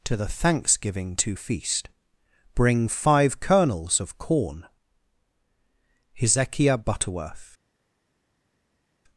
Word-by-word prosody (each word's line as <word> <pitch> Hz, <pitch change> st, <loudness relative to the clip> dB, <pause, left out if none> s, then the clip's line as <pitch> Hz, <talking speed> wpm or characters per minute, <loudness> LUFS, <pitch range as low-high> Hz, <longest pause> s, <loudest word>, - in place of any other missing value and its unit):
To 120 Hz, -, -3 dB
the 105 Hz, 0 st, -5 dB
Thanksgiving 100 Hz, -, 0 dB
to 105 Hz, -1 st, 0 dB
Feast 95 Hz, -, -4 dB, 0.7 s
bring 120 Hz, -2 st, +2 dB
Five 145 Hz, +1 st, +2 dB
Kernels 130 Hz, -, +2 dB
of -, -, -11 dB
Corn! 80 Hz, +5 st, -3 dB, 1.5 s
HEZEKIAH 130 Hz, +1 st, +2 dB
BUTTERWORTH. 90 Hz, -7 st, -6 dB
115 Hz, 80 wpm, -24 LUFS, 95-135 Hz, 1.5 s, bring